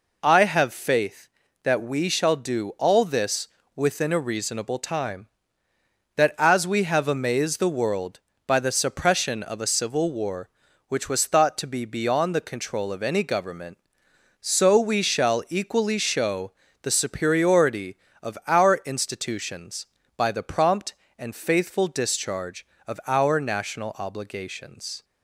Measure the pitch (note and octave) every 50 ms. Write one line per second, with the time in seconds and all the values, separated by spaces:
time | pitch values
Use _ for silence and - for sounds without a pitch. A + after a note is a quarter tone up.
0 | _ _ _ _ - D3 D#3+ F3+ G3+ F#3+ D#3+ E3+ C#3+ A#2+ - - - - C3+ A#2
1 | G#2 F#2+ - - - _ _ _ _ _ _ _ _ C3 B2+ G#2+ A2+ A#2+ C3+ C#3+
2 | E3+ F#3 - - F3 D#3+ D#3+ C#3+ A#2+ C3 B2 A2+ G#2 G2+ - - C3 E3 G3 A3+
3 | A#3 F3 C#3 A#2+ G#2 G#2 - - - _ _ _ _ _ _ C3+ C#3 C#3+ - -
4 | D#3 D3+ E3+ E3+ C#3 A#2+ A2+ G#2+ G2+ - A#2 A2 G#2 - B2+ B2+ - - E3 D#3
5 | C#3 A2+ G2 F#2 A2 _ _ _ _ _ _ _ _ _ _ _ _ _ _ _
6 | _ _ _ - D3+ D3+ - - D3+ E3 F3+ F#3+ E3 F3+ G3+ G#3 G3 E3 E3+ D#3
7 | C#3+ C#3+ C#3+ C3+ B2+ B2 A#2+ C3+ D3 D#3+ D3 - F#3 F#3 D#3 B2 A#2+ G#2+ G2+ F#2+
8 | F#2 F2+ - - _ _ _ _ _ - C3 C3 B2+ C3 - - - C3+ - -
9 | - F3 F#3 - - - A#2+ A2 G#2 G#2+ A2 G#2+ A2+ - - - A#2+ A2+ B2+ D3+
10 | E3 E3+ C#3+ A2+ G#2+ G2+ F#2 F2+ F#2 _ _ _ _ _ _ _ _ _ C3+ C3+
11 | - - C3+ C3 - - - D#3 D#3 C#3+ - - - C3+ C3 B2+ A#2+ A2 A2 A#2
12 | A2+ A#2 B2 C#3+ E3 F3+ F3 D#3 - - - A#2+ - - - A2 G2+ G2 G2 F#2+
13 | G#2 A#2+ D#3+ G3+ F#3+ - A#2+ G2+ F2+ F#2 F2 F2 F2 F2 F2 _ _ _ _ _
14 | _ _ _ _ _ _ _ _ - - - - F#3+ F#3 G3+ A3+ A#3 G#3 A3 G3+
15 | F#3+ - - - C3 A#2 A2+ A#2 - _ E3+ F#3+ G3+ _ - A#3 G#3+ G#3 G#3+ G#3
16 | - - - C#3 A#2+ G#2 G2 F#2+ F#2 G2 _ _ _ _ _ _ - C3+ - -
17 | - C3+ - - D#3+ D#3 D#3+ E3 E3 F3 F#3 F3 D#3+ C3+ A#2 G#2 G2 F#2 - _
18 | _ _ _ _ - A#2 A2 - _ - D#3+ F3 F#3 G3 F#3+ - - C#3 C3+ C3
19 | - - B2+ _ - - A2+ G2+ - - G2 F2 E2+ F2 - - - _ _ _
20 | _ _ _ - A#2 A2+ G#2 G#2+ G2 - - - D#3+ E3+ F#3+ G#3 - - _ _
21 | _ _ _ - B2+ A#2 A2+ - - - E3 F3 F3+ - - F#3+ F#3+ F3 - -
22 | B2 - - - - - G2 F#2 F#2 F2+ F#2 - - _ _ _ _ - A2+ G#2
23 | - C3+ C3 C3+ C#3 C#3+ D#3 D#3 C#3+ A#2+ G#2+ G2+ G#2 - - A#2 G#2+ G#2+ - -
24 | G2+ F#2+ G2 G#2 G#2 - - G2 F#2+ F#2 - - - - - - - - - -
25 | _ _ _ _